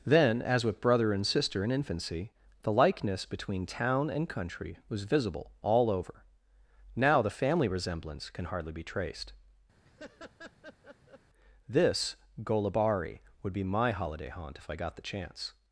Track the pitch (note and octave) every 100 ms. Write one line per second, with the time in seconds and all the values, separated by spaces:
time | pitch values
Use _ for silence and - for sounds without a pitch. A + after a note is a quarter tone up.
0 | - D#3 C3+ A#2 - B2+ A#2+ G2+ B2 A#2+
1 | A2 G2+ G#2 G2+ - G2 G#2 C3 C#3+ E2+
2 | - E2 G#2+ _ - - - G#2+ E3 -
3 | G#2 F#2 - - - F#2+ F2+ - A#2+ C3
4 | D3 D3 E3 - F2 - D#2+ - - G#2+
5 | G2+ D3+ A2 D2+ - - G2+ A#2 A#2 F#2
6 | F2 - - _ _ _ - - - -
7 | C3+ D3+ G#2 - C3 E3+ A#2 F2+ F#2+ E2
8 | D#2 D2 - - F2 F2+ D#2+ D#2+ E2+ -
9 | E2 - - - - _ _ _ _ _
10 | D4 _ E4 _ E4 _ D4+ _ C4 -
11 | _ C4 _ _ - - - B2+ D#3+ G2
12 | - - _ - A2 A2 G2+ G#2 A2 G2+
13 | D#2+ G#1 - - G2+ F#2+ F#2+ G#2 B2 F#2
14 | E2 D2+ D#2 - D2+ - - E2 E2+ -
15 | - G2 F2+ - - _ _